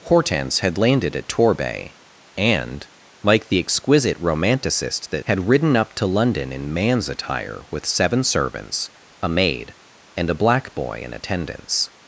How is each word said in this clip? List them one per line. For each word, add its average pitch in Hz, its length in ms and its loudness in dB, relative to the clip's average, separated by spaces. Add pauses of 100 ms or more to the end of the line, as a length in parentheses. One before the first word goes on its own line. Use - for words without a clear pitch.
Hortense 87 560 2
had 92 200 0
landed 107 360 2
at 67 120 -6
Torbay, 69 680 0 (380)
and, 76 520 0 (340)
like 107 280 4
the 95 100 4
exquisite 127 600 2
romanticist 80 920 0
that 76 140 -6
had 95 240 0
ridden 143 280 4
up 110 180 0
to 107 120 -2
London 95 440 0
in 69 220 -6
man's 98 360 0
attire - 640 -8
with - 140 -6
seven 98 380 2
servants, 60 640 -4 (320)
a 87 80 -2
maid, 82 460 0 (420)
and 85 140 -2
a 82 40 0
black 117 400 0
boy 58 300 -6
in 60 80 -12
attendance. - 760 -6 (180)